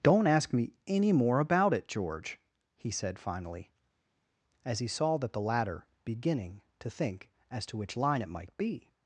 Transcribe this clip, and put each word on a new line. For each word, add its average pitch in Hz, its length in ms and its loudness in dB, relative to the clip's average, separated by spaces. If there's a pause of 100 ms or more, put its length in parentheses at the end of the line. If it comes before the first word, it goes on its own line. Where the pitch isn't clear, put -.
"Don't 202 240 6
ask 151 240 4
me 120 220 0 (140)
any 202 240 2
more 127 280 4
about 175 340 4
it, 98 140 -2
George," 82 520 -6 (360)
he - 160 -8
said, - 280 -6
finally, 87 520 -8 (920)
as 120 140 -2
he 120 80 -2
saw 156 320 0
that 127 140 -4
the 104 80 -4
latter 107 460 -2 (180)
beginning 113 580 -4 (160)
to 120 120 -8
think 107 420 -6 (200)
as - 180 -8
to 110 100 -8
which 101 180 -6
line 135 260 0
it 92 60 -6
might 87 300 -12
be. 202 340 -6 (140)